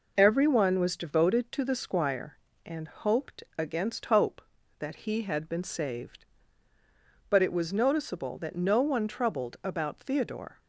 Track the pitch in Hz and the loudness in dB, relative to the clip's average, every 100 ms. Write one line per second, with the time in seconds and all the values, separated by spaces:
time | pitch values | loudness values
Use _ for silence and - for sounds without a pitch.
0 | _ - 202 233 302 247 190 185 180 - | _ 6 6 6 4 4 4 2 0 -2
1 | 156 160 170 233 233 - 254 254 - 180 | 0 4 4 2 -2 -4 -2 -2 -2 0
2 | 143 131 143 - _ _ - 165 160 - | 0 -2 -8 -16 _ _ -10 -10 -10 -4
3 | 208 233 - - - - 160 165 214 - | 0 0 -2 -20 -12 -6 -4 -2 -2 -4
4 | - 214 165 - _ _ _ _ 151 - | 2 4 4 -4 _ _ _ _ -10 -8
5 | - 214 202 151 160 170 185 - 147 120 | -6 -6 -2 -4 -4 -6 -6 -6 -4 -6
6 | - - _ _ _ _ _ _ _ _ | -10 -18 _ _ _ _ _ _ _ _
7 | _ _ _ 202 185 175 165 202 254 302 | _ _ _ 2 4 0 -2 0 2 0
8 | - 175 131 - 170 - 180 214 294 262 | -4 -8 -8 -8 -8 -4 0 2 2 0
9 | 214 - 240 147 123 - 196 165 151 - | -2 -2 -2 -2 -8 -6 -6 -4 -4 -6
10 | - 285 185 120 85 - | -4 -2 -2 -6 -10 -16